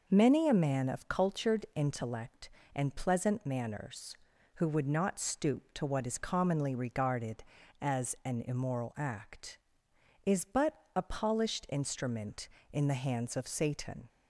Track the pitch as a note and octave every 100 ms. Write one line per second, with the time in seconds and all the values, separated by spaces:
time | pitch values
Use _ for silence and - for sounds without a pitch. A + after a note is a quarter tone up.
0 | _ F#3+ A#3 D4+ D#4+ G#3+ D3+ C3+ C3 B2+
1 | - - F#3+ - A3+ A3 - - D3 -
2 | B2 A#2+ A#2 _ - - - - C#3+ -
3 | - F3+ G#3 G#3 C#3+ C3 A#2 G#2 - -
4 | - - _ _ _ - E3 D3+ C#3 D3+
5 | G3 - - - D#3+ B2 _ - D3 C3+
6 | A#2+ - - F3+ F3+ D#3+ C#3+ B2 B2 -
7 | C3 B2 A2+ A2 - - - _ C#3+ C3+
8 | B2 - C3 A#2+ - B2 C3 B2 A#2 -
9 | D3 G#2 - - - - _ _ _ _
10 | _ _ - G3 - C4 D#4 - _ F#3
11 | - - G#3+ A3 A3+ - - C#3+ C#3 -
12 | B2+ A2+ G#2 - - - _ D3 C#3+ C3+
13 | C3+ A#2+ A#2+ C3 - - D3+ C#3+ - C#3+
14 | A#2+ _